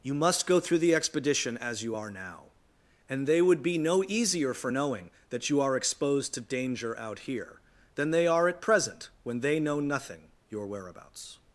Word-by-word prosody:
You 135 +1 -5
must 175 +4 +2
go 180 -1 +6
through 170 0 +1
the 170 0 +5
expedition 145 -6 0
as 115 -2 -5
you 115 -1 -5
are 110 0 -8
now, 95 -4 -14 0.6
and 135 +1 -4
they 160 +3 +4
would 175 -1 +5
be 170 0 0
no 175 +4 +2
easier 185 - +1
for - - -5
knowing 130 -10 -3 0.2
that 120 0 -3
you 145 -1 +3
are 135 -1 +1
exposed 140 0 0
to - - -5
danger 125 -2 -5
out 110 -3 -10
here - - -9 0.3
than 145 +2 -1
they 165 +1 +4
are 170 +1 +4
at 175 -1 -4
present 215 -3 +1
when 120 0 -6
they 145 +3 +1
know 145 -1 -1
nothing 135 - -5 0.2
your 105 -2 -8
whereabouts." 100 -4 -13
140 Hz, 190 wpm, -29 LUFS, 120-165 Hz, 0.6 s, go